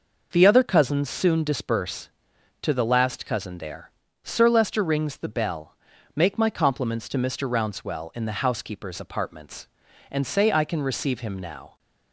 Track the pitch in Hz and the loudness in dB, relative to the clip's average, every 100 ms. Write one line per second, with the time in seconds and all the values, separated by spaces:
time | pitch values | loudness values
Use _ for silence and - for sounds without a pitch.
0 | _ _ _ 175 185 226 247 175 139 143 | _ _ _ 6 8 8 6 4 4 0
1 | 143 - 180 160 147 147 - 110 90 - | -2 0 2 2 0 -4 0 -2 -2 -10
2 | - _ _ _ _ _ - 127 117 123 | -14 _ _ _ _ _ -2 0 4 4
3 | 127 - - 110 95 90 80 78 - _ | 4 -2 -4 -4 -4 -8 -10 -10 -16 _
4 | _ _ - - 233 233 214 - 175 151 | _ _ -10 2 4 4 2 -2 0 0
5 | 151 - 113 117 104 82 78 _ _ _ | -2 -4 -6 -2 -2 -4 -10 _ _ _
6 | _ - 190 214 220 - 147 127 117 117 | _ 0 2 2 -2 2 2 2 -4 -4
7 | - 139 127 - 131 120 110 - 101 82 | -4 -2 -2 -2 -2 0 -2 -4 -6 -6
8 | 82 117 110 101 131 120 - 104 98 85 | -8 -6 -4 0 -2 -2 -8 -10 -8 -10
9 | 92 - 92 82 73 - - _ _ - | -8 -6 -6 -8 -16 -18 -18 _ _ -20
10 | - 139 135 - 214 156 151 160 135 - | -8 -4 -2 0 2 2 0 -2 -2 -2
11 | 143 123 113 95 87 71 71 _ _ _ | -4 -2 -4 -6 -8 -12 -16 _ _ _
12 | _ | _